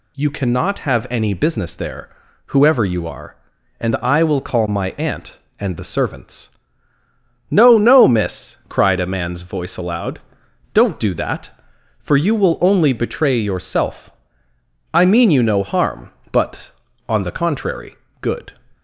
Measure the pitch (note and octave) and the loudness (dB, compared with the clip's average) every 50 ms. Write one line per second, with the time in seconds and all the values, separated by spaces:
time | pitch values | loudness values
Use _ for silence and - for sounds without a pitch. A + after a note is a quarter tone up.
0 | _ _ _ C3 C#3+ D3 - - C3+ A#2+ A#2+ B2 D3 F#3+ G3+ - - C#3+ C3 A#2 | _ _ _ -4 -4 -4 -2 -2 -2 0 0 0 0 -2 -4 -4 -4 -2 -2 -2
1 | G#2+ - B2 A#2 A2 G#2 G2+ F2+ C#3+ E3 - A2 F2+ D#2+ - - F2+ D2+ C2 D2 | -2 -4 -4 -2 0 -2 0 0 0 -2 0 -2 -6 -6 -6 -8 -8 -8 -8 -10
2 | C#2+ _ - _ _ _ _ _ _ - - C#3 C#3 D3+ D#3 C3 G#2+ F#2 F2+ F2 | -16 _ -20 _ _ _ _ _ _ -2 2 4 4 4 4 2 0 0 -2 -4
3 | E2 D#2+ - C2 D2+ - _ _ _ _ _ _ _ _ _ _ - A#2 A2+ - | -4 -6 -10 -10 -14 -16 _ _ _ _ _ _ _ _ _ _ -2 -2 -2 0
4 | A2+ B2 C#3 D#3 E3 D#3 D3+ C#3 C#3 - - A#2 A2 G#2 G#2 G2+ F#2+ F#2+ - - | 0 0 2 2 2 2 0 -2 -2 -2 0 0 0 0 -2 -2 -2 -4 -4 -4
5 | D#3 D3+ F2+ D2+ - - - _ _ _ _ _ G2+ F#2+ F2+ E2 F2 - - C#3 | -4 -4 -4 -6 -10 -16 -18 _ _ _ _ _ -6 -6 -6 -6 -8 -6 -2 -2
6 | C3 A2 - C2+ - - - - - - _ _ _ _ _ _ _ _ _ _ | -2 -2 -4 -12 -14 -14 -16 -16 -16 -20 _ _ _ _ _ _ _ _ _ _
7 | _ _ _ _ _ _ _ _ _ _ C#3+ F3+ A#3 B3 A#3 G#3+ G#3 A3+ C4+ C4+ | _ _ _ _ _ _ _ _ _ _ 2 4 6 6 6 6 6 6 6 6
8 | A3+ D3+ A#2+ A2 F2+ F2 - - - - - _ _ _ - - G#2+ F#2+ F#2+ F2 | 6 6 4 2 0 -2 -4 -8 -12 -14 -18 _ _ _ 0 2 2 2 2 0
9 | F2+ F2+ F#2+ F#2 F2 F2 F2 E2+ F2 - - F#2 F2 F2 - - F2 F2 E2+ E2+ | 0 -2 -2 -4 -4 -4 -6 -8 -8 -8 -6 -6 -6 -6 -6 -6 -6 -6 -6 -6
10 | G2 B2 D#3+ - - _ _ _ _ _ _ _ _ _ _ G#3+ A#3+ A3 - - | -6 -8 -8 -10 -20 _ _ _ _ _ _ _ _ _ _ 2 2 2 0 -2
11 | - G2+ F2+ D#2+ D#2 E2+ C3 E3 - - _ _ _ _ _ _ _ _ _ _ | -2 -2 -2 -2 -4 -4 -4 -6 -8 -18 _ _ _ _ _ _ _ _ _ _
12 | _ - D3 C#3 D3 G3 A3+ G#3+ G3+ F3 D#3+ - - F#3 G3+ F#3 D#3+ C#3+ B2+ G#2 | _ 2 2 2 4 2 2 2 2 2 2 2 2 2 4 4 4 2 2 0
13 | B2 A#2 - - D#3+ C#3+ C3 A#2+ G#2+ G2+ F#2+ F2+ - - - F3 B2 - - - | -4 -6 -2 -2 0 0 0 0 0 -2 -2 -4 -6 -2 -2 -2 -2 -2 -6 -12
14 | - - _ _ _ _ _ _ _ _ _ _ _ _ _ _ _ _ - E3+ | -20 -20 _ _ _ _ _ _ _ _ _ _ _ _ _ _ _ _ 0 2
15 | F#3 F3+ G3+ B3 B3+ G#3 D#3 B2+ A#2+ A2 G#2 G2 G2 - - F#3 D3+ E2+ A1 A1+ | 4 4 4 4 4 4 4 4 2 2 2 0 -2 -2 0 0 0 -2 -4 -8
16 | B1 - _ _ _ _ - A#2+ G#2 - - - - - _ _ _ _ _ _ | -16 -18 _ _ _ _ 0 0 0 0 -6 -18 -20 -20 _ _ _ _ _ _
17 | _ - A2+ G#2 F#2+ F2 - - E3+ E3+ D3 - - - C2+ B1 A1+ - - _ | _ -2 -2 -2 -2 -4 -4 -4 -2 -2 -2 -2 -4 -6 -6 -6 -10 -14 -18 _
18 | _ _ _ _ - A#2+ F#2+ - - - - _ _ _ - _ | _ _ _ _ -4 -4 -4 -4 -8 -18 -20 _ _ _ -20 _